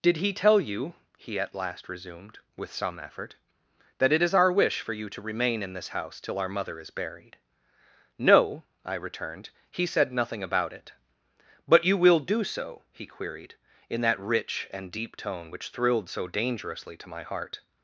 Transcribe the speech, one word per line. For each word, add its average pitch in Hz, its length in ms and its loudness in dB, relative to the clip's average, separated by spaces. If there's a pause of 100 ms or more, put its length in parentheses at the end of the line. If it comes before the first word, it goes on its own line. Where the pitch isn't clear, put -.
"Did 170 160 4
he 196 160 -2
tell 208 260 6
you," 127 360 -4 (200)
he 104 240 -6
at 95 140 -4
last 92 340 -6
resumed, 90 520 -12 (180)
with 95 160 -8
some 90 260 -4
effort, 87 360 -12 (640)
"that 131 120 6
it 156 120 4
is 170 100 2
our 185 180 6
wish 175 300 2
for 113 120 -6
you 107 180 -6
to 113 100 -10
remain 113 400 -2
in 92 120 -6
this 92 160 -8
house 82 300 -6
till 98 200 -4
our 95 100 -2
mother 92 300 -4
is 82 100 -14
buried?" 85 480 -10 (800)
"No," 135 460 6 (200)
I 95 120 -4
returned, 87 560 -8 (180)
"he - 160 -2
said 143 260 2
nothing 120 300 -2
about 90 320 -2
it." - 200 -16 (760)
"But 165 180 6
you 190 120 4
will 175 220 8
do 196 240 0
so?" - 380 -6 (120)
he 104 140 -12
queried, 82 480 -10 (340)
in 117 140 -4
that 113 180 2
rich 107 500 -2
and 95 180 -8
deep 110 280 -10
tone 87 340 -6
which - 220 -12
thrilled 117 400 0
so 95 180 -4
dangerously 92 720 -4
to - 120 -14
my 85 140 -10
heart. 87 380 -8 (220)